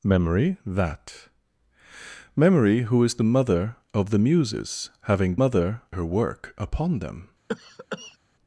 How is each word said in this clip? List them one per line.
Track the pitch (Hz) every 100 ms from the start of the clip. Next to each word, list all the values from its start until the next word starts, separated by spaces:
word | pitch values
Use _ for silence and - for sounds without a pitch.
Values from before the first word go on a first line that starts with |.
Memory | 104 95 82 90 160 185
that | 107 92 87 - - - - _ _ _ _ _ - - - - -
Memory | - 170 175 104 113
who | 113 120
is | 120
the | - 113
mother | 127 123 87 104 - _
of | 107 98
the | 107
Muses | 117 170 117 53 52 - - _
having | - 98 95 87
mother | 131 98 87 113 _
her | 95
work | 82 92 92 - - -
upon | 104 - 165 135
them.' | 69 53 92 _ _ 233 - - - - - _ _ _